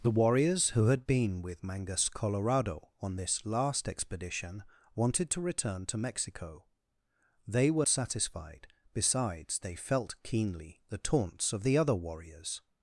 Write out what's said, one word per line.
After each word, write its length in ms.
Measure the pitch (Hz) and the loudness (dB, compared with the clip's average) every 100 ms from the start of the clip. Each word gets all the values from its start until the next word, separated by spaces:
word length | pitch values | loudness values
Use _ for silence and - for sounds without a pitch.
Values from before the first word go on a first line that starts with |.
The 180 | 120 110 | 4 6
warriors 480 | 113 127 156 185 - | 6 6 4 4 2
who 180 | 120 110 | 4 6
had 200 | 131 127 | 4 4
been 360 | 131 110 90 | 2 2 0
with 220 | 87 87 | -6 -8
Mangus 440 | 95 98 95 92 - | -6 -6 -4 -2 -2
Colorado 840 | - 104 101 107 135 107 78 - _ | 0 0 2 2 2 0 -6 -10 _
on 160 | 98 92 | -6 -4
this 280 | 90 - 104 | -2 -4 -2
last 400 | 113 139 135 - | 0 0 -2 -4
expedition 760 | - - 90 87 - 87 101 101 _ _ - | -6 -6 -6 -6 -8 -8 -12 -14 _ _ 0
wanted 340 | 120 127 170 | 2 2 0
to 100 | 175 | -2
return 440 | 175 - 117 92 95 | -2 -2 -2 -4 -4
to 100 | 110 | -4
Mexico. 680 | 123 - - - 82 78 _ _ _ _ _ _ _ _ - | -4 -4 -8 -8 -12 -12 _ _ _ _ _ _ _ _ -2
They 240 | 120 139 | 2 4
were 180 | 160 143 | 4 2
satisfied, 800 | - 117 110 - - 78 - - _ _ | 0 -2 -4 -4 -6 -12 -18 -20 _ _
besides 680 | 117 - 131 117 82 78 - | -2 0 2 -2 -4 -8 -8
they 160 | 95 85 | -6 -10
felt 440 | - 135 104 - | -2 -2 -2 -12
keenly 560 | - 113 107 82 80 - _ | -4 0 0 -4 -12 -18 _
the 100 | 101 | -6
taunts 540 | - 151 90 - - | 2 2 0 -4 -4
of 100 | 107 | 0
the 160 | 123 139 | 2 4
other 160 | 147 | 4
warriors. 680 | 101 82 80 82 78 82 - _ _ | 2 -2 -10 -12 -14 -12 -12 _ _